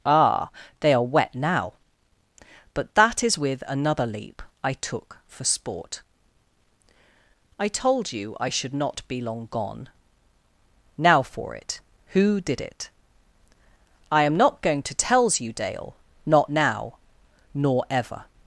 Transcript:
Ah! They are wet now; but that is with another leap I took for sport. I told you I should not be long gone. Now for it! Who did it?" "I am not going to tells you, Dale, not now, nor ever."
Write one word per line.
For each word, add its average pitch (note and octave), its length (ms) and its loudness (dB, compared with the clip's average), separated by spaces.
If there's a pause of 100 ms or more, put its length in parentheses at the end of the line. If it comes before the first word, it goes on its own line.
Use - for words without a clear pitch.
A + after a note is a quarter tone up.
Ah! C#3+ 440 4 (300)
They D3 140 4
are A#2+ 100 4
wet C3 320 0
now; C3 380 -2 (1000)
but - 220 -6
that A3+ 280 4
is A#3 140 0
with C3+ 300 -4
another C#3 400 -2
leap G#2+ 340 -12 (220)
I C3+ 100 -2
took - 540 -10
for - 160 -18
sport. - 580 -6 (1600)
I G3+ 80 -2
told C4 440 0
you G#2+ 280 -8
I C3 100 -2
should C3 240 -6
not C#3+ 340 -4
be B2+ 140 -6
long A2+ 300 -8
gone. A2+ 380 -8 (1080)
Now D#3 240 6
for A2+ 320 -10
it! - 280 -12 (260)
Who G3+ 340 2
did C#3+ 180 -4
it?" - 300 -12 (1200)
"I D3+ 120 4
am D3+ 120 2
not B3 280 2
going D3 200 0
to - 120 -12
tells A#3+ 480 2
you, A2+ 100 -8
Dale, - 460 -8 (280)
not D#3 240 4
now, A#2 520 -2 (540)
nor C#3 360 0
ever." - 380 -4 (180)